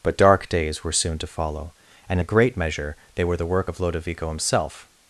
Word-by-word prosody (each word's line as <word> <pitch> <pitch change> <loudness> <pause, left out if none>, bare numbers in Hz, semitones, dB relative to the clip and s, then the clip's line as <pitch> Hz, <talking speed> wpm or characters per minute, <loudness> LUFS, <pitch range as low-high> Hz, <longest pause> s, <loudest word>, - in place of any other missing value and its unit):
But - - -1
dark 95 -1 +7
days 80 -3 -2
were 80 - -5
soon 80 0 +2
to - - -6
follow, 80 +1 -7 0.4
and 90 -1 0
a - - +2
great 115 +6 +3
measure 75 -3 -4 0.2
they 90 - 0
were 85 0 -1
the 85 - -3
work 90 0 0
of 90 0 -8
Lodovico 85 -1 -4
himself. 80 0 -1
85 Hz, 210 wpm, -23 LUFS, 80-90 Hz, 0.4 s, dark